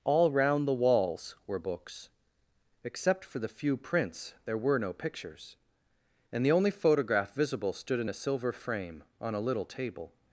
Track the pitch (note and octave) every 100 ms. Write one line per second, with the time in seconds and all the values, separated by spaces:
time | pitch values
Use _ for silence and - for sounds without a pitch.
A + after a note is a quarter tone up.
0 | - D3+ E3+ C#3 C#3 D3 C#3+ B2+ B2 A#2+
1 | F#2 E2 - - - F#2+ F2+ F2 - -
2 | - _ _ _ _ _ _ _ A#2+ -
3 | F3+ F#3+ - C3 A2 - D3 C3+ - F3
4 | G2+ - - - - A2 B2+ C3+ G2 F2+
5 | D#3+ - E2+ - - - _ _ _ _
6 | _ _ _ A#2+ C3 E3+ G3+ G3 E3 D3
7 | A2+ G#2 G2 - D3 A#2 G2 - - B2
8 | A2 F#2+ C#3+ C3+ B2 - - A2 F2+ D#2+
9 | - _ A2+ G#2 A#2 A#2 F2 - B2+ F2
10 | D#2+ _ _